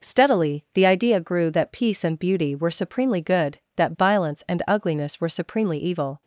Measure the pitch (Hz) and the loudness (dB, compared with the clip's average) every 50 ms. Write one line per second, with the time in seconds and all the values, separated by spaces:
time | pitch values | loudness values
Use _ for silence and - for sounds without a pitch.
0 | - - - 254 262 285 247 180 160 147 143 147 _ _ _ 190 190 185 190 180 | -12 0 4 4 4 6 4 2 2 0 -2 -4 _ _ _ 4 4 4 4 4
1 | 233 240 220 185 165 - 180 175 170 165 160 185 - - - - 247 233 196 - | 2 2 2 0 0 -2 0 0 0 2 2 0 -2 -2 -4 -2 -2 -2 0 0
2 | - 165 160 156 175 180 190 180 160 143 143 139 165 170 - - 190 - - 247 | -2 -4 -2 -2 -2 -2 0 0 0 -2 -2 -2 -4 -4 -2 -4 -6 -6 -4 -2
3 | 254 269 214 175 156 - 180 180 156 143 147 _ _ _ _ - 170 - 165 - | -2 0 -2 -2 0 0 0 0 0 -2 -4 _ _ _ _ -2 -2 -2 2 0
4 | 185 190 208 202 175 151 143 - - - 180 170 - - 202 214 - 185 156 147 | 2 2 2 2 0 -2 -4 -8 -6 -4 -4 -4 0 -2 -2 0 0 -2 -2 -2
5 | 147 143 - - 170 165 - - 170 - - 220 220 190 156 147 139 180 175 170 | -4 -6 -6 -6 -6 -4 -4 -6 -6 -4 -4 -2 -2 -2 -2 -4 -4 -4 -4 -4
6 | 143 135 143 - _ | -4 -6 -6 -10 _